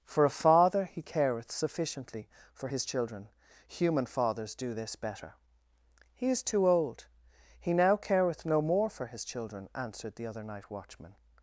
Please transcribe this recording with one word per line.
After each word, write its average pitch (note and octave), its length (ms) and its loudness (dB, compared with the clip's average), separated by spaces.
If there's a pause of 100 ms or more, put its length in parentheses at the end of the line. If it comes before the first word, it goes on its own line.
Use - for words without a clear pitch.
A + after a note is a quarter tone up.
"For - 220 4
a C#3 60 4
father F3 540 6
he - 180 -10
careth C3 480 -2
sufficiently C#3+ 760 -6 (260)
for - 160 -8
his B2+ 180 -4
children: A2+ 440 -4 (380)
human D#3+ 380 0
fathers A2+ 500 -2
do B2 180 -6
this A2 220 -6
better!" G2+ 400 -8 (800)
"He B3+ 140 -2
is B3+ 120 0
too G3 280 2
old! E3 380 0 (520)
He E3+ 140 -2
now F3+ 240 6
careth F#3 480 0
no D#3 160 4
more F#3 280 2
for B2+ 180 -8
his A#2 180 -12
children," G#2 500 -8
answered A#2 400 -8
the A#2 100 -8
other A2 180 -8
night G#2 280 -12
watchman. F#2+ 440 -14 (280)